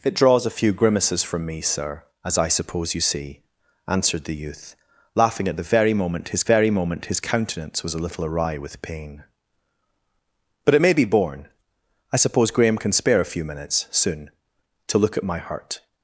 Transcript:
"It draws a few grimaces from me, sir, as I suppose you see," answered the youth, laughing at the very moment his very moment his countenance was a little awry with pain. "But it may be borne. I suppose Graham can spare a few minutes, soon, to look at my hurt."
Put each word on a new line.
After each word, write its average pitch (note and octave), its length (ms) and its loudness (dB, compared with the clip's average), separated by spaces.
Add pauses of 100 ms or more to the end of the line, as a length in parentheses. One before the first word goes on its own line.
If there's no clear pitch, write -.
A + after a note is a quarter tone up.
"It - 120 0
draws B2+ 320 6
a G#2+ 100 -4
few G#2+ 160 2
grimaces G2+ 480 2
from E2+ 240 -4
me, D#2+ 160 -8
sir, D2 420 -6 (220)
as F2+ 100 -2
I E2 120 2
suppose - 480 -4
you E2+ 60 -4
see," C#2+ 420 -6 (440)
answered F2+ 360 0
the D#2+ 120 -6
youth, D2+ 400 -12 (380)
laughing A2 340 2
at D#2+ 100 -2
the E2+ 120 -8
very A2 240 4
moment F2+ 360 -2
his F#2+ 160 -2
very A2 240 4
moment F2 360 -2
his - 140 -4
countenance - 640 -4
was D#2+ 120 -8
a D#2+ 40 -6
little E2+ 240 -6
awry E2 360 -2
with C#2+ 240 -12
pain. D2+ 400 -12 (1400)
"But - 100 6
it D3+ 80 6
may F3+ 120 6
be D3 120 4
borne. E2+ 420 0 (640)
I C3 60 0
suppose B2 340 2
Graham A2+ 260 4
can G#2 140 -2
spare G#2 300 2
a - 120 -4
few E2 120 -6
minutes, D2 480 -6
soon, D2+ 380 -4 (580)
to G#2 100 2
look G2+ 180 2
at G2 140 -4
my E2+ 80 -4
hurt." - 420 -10 (220)